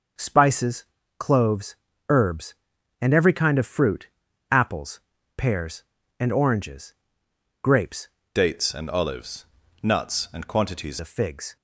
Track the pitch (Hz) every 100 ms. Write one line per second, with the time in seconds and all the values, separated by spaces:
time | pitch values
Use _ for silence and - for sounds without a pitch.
0 | _ - - 143 143 - 123 123 _ _
1 | _ _ - 135 113 104 - - _ _
2 | - 143 98 80 - _ _ _ _ _
3 | 127 156 175 - 160 139 117 - 127 87
4 | - _ _ _ _ 131 120 82 71 -
5 | _ _ _ - 127 95 82 - _ _
6 | _ _ 123 113 143 110 92 69 - _
7 | _ _ _ _ _ _ 131 135 85 -
8 | - _ _ - 90 - - - 78 90
9 | 80 64 - - _ _ _ _ 107 95
10 | - - - 82 - 107 104 87 76 71
11 | 82 - 95 71 - -